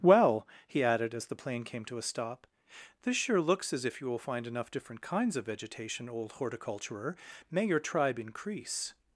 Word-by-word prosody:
"Well," 180 - +10 0.2
he 145 - +2
added 115 -1 +4
as 115 -1 -5
the - - -6
plane 120 -3 -4
came 115 -1 -8
to 120 +2 -7
a - - -5
stop, 120 +2 -3 0.6
"this 250 0 +2
sure 220 -7 +5
looks 180 +3 +3
as 130 - -1
if 125 - -2
you 135 - -5
will 120 -1 0
find 120 +1 -4
enough 120 0 -4
different 120 -4 -7
kinds 210 +4 +1
of - - -2
vegetation, 110 +2 -6
old 115 -3 -6
Horticulturer, 110 - -5 0.3
may 190 +6 +2
your 170 -8 +4
tribe 140 -5 +2
increase." 115 - -4
120 Hz, 190 wpm, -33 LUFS, 115-165 Hz, 0.6 s, Well